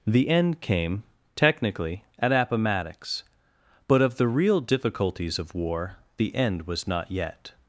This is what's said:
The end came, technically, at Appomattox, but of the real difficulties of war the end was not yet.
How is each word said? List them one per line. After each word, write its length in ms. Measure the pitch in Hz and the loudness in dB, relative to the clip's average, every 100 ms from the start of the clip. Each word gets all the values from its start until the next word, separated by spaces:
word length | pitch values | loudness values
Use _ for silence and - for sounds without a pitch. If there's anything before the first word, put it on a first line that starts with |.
The 240 | - 120 135 | 4 2 4
end 320 | 170 175 160 | 2 2 -2
came, 420 | - 92 82 98 - _ _ | 0 0 0 -4 -8 _ _
technically, 680 | - 151 - 110 - 82 87 _ - | 2 2 2 -4 -2 -6 -6 _ -4
at 140 | 120 | 2
Appomattox, 920 | 131 123 117 110 98 82 82 - - - _ _ _ _ _ - | 2 2 0 0 0 -4 -12 -10 -12 -12 _ _ _ _ _ 2
but 140 | 131 | 4
of 140 | 131 117 | 4 2
the 120 | 120 | 2
real 320 | 127 196 190 | 4 2 0
difficulties 800 | 123 131 117 - 98 - 85 85 | 0 0 0 0 -2 -2 -6 -6
of 160 | 82 | -8
war 440 | 90 82 82 90 - _ - | -6 -4 -4 -6 -12 _ -4
the 180 | 110 | -2
end 320 | - 120 90 80 | 0 -2 -2 -6
was 200 | 85 - | -6 -4
not 240 | 87 - | -4 -4
yet. 420 | 92 82 - - _ | -6 -6 -10 -20 _